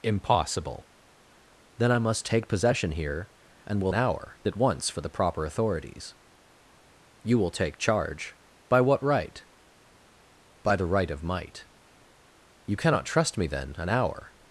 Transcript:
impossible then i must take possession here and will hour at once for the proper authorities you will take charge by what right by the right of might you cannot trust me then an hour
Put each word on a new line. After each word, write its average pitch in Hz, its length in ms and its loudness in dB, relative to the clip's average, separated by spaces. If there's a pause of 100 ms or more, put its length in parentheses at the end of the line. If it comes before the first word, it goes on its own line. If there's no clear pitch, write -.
impossible 90 840 0 (880)
then 120 140 4
i 123 80 4
must 113 260 0
take 113 220 2
possession 110 440 2
here 78 400 -6 (340)
and 104 160 -2
will 95 120 2
hour - 520 -2
at 95 100 -2
once 107 320 0
for - 120 -6
the 82 80 -6
proper 85 360 -2
authorities - 720 -4 (1080)
you 117 160 4
will 90 120 2
take - 280 -4
charge 82 580 -2 (320)
by 127 120 6
what 131 220 4
right 139 420 -2 (1160)
by 101 140 2
the 92 80 -2
right 87 260 0
of 71 120 -8
might 87 440 -6 (1000)
you 104 120 -2
cannot 120 280 2
trust - 320 0
me 90 100 0
then 69 300 -4
an 87 120 -4
hour 113 460 -2 (160)